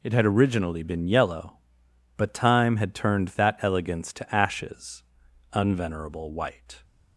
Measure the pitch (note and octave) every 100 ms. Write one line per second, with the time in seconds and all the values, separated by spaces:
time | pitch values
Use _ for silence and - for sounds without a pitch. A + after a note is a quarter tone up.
0 | B2 A#2+ G#2+ G2+ C3+ A#2 F2+ E2+ D#2+ F2
1 | F2 A#2+ G#2 E2 F2 _ _ _ _ _
2 | _ - G#2 - A#2+ A#2+ A#2 A2 G2+ -
3 | G#2+ G2+ F2+ - G#2 - G2+ F#2 E2+ E2
4 | E2 - - G#2+ G2+ - F#2 - - -
5 | _ _ _ _ _ - G2+ F#2 E2 D#2
6 | D#2 D#2+ D#2+ D#2 D2 - - - _ _
7 | _